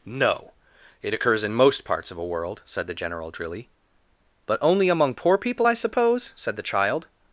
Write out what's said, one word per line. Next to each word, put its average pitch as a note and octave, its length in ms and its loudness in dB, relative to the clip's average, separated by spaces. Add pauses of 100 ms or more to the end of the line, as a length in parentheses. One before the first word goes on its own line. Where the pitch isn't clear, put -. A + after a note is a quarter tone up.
"No, A#2 500 -2 (480)
it G#2 120 -4
occurs A2 300 2
in G#2 100 -4
most C3+ 300 4
parts E2 260 -4
of F2+ 80 -12
a E2+ 80 -6
world," F2 400 -6
said F2+ 220 -6
the F2+ 60 -8
general E2+ 360 -8
drily. E2+ 400 -10 (760)
"But A2 160 0
only F#3 280 4
among D3+ 260 2
poor F#3 220 4
people, A#3+ 300 0
I A#3 80 6
suppose?" A#3+ 640 0
said - 200 -6
the G#2 80 -8
child. A2 440 0 (260)